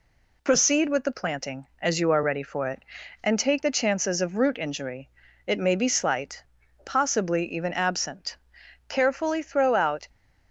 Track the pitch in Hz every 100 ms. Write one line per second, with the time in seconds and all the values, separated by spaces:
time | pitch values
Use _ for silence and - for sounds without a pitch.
0 | _ _ _ _ - 254 - 294 302 285
1 | 269 - 170 143 139 131 135 _ 175 165
2 | 165 156 147 139 139 147 135 135 - -
3 | - - 214 220 269 285 302 - 214 196
4 | 202 175 175 196 269 254 156 143 135 127
5 | 139 _ - _ - 202 185 185 247 -
6 | 160 127 - - _ _ _ _ - 254
7 | 277 226 180 170 175 170 180 175 185 180
8 | - 135 - - _ - - - _ -
9 | 262 269 320 320 294 285 262 220 160 147
10 | - _ _ _ _